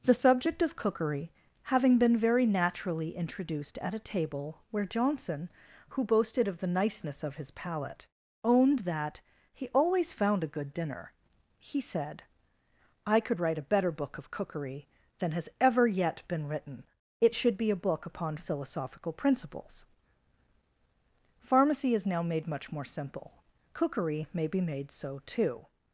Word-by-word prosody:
The 250 - +7
subject 255 +7 +4
of 325 - 0
cookery 160 -6 -3 0.3
having 255 -1 +6
been 235 -1 +6
very 235 +2 +4
naturally 175 -4 0
introduced 165 -4 -5
at - - -4
a 220 - -4
table 155 -7 -5
where 210 -1 -1
Johnson, 230 - -1 0.4
who 265 - -2
boasted 225 +1 +3
of 190 -3 -3
the 185 - -4
niceness 180 -6 -1
of 145 -2 -5
his 145 -3 -9
palate, 155 -4 -7 0.4
owned 255 +4 +6
that 155 -7 -4 0.3
'he 260 - -8
always 335 +7 +3
found 205 -3 +1
a 155 -1 -5
good 145 -2 -6
dinner,' 165 -5 -6 0.5
he 285 - -4
said, 270 - -4 0.8
'I 215 +1 +6
could 225 -4 -2
write 160 -2 +1
a 150 +3 -9
better 195 -4 +4
book 145 -3 -7
of 150 - -14
cookery 145 -7 -7 0.3
than 175 -4 -1
has 165 0 -4
ever 250 -1 +7
yet 185 -7 0
been 155 -4 -3
written; 145 -4 -7 0.3
it 230 0 +6
should 235 -5 +3
be 220 -2 0
a 200 -2 -1
book 165 -4 0
upon 160 -2 -5
philosophical 155 -1 -6
principles. 265 - -2 1.6
Pharmacy 265 -1 +5
is 210 -3 +1
now 175 -3 0
made 165 -1 -2
much 145 -3 -6
more 145 -4 -6
simple. 140 0 -9 0.3
Cookery 160 - -1
may 160 -3 -1
be 190 +2 -1
made 140 -4 -4
so 140 -1 -7
too. - - -1
180 Hz, 155 wpm, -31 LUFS, 155-235 Hz, 1.6 s, The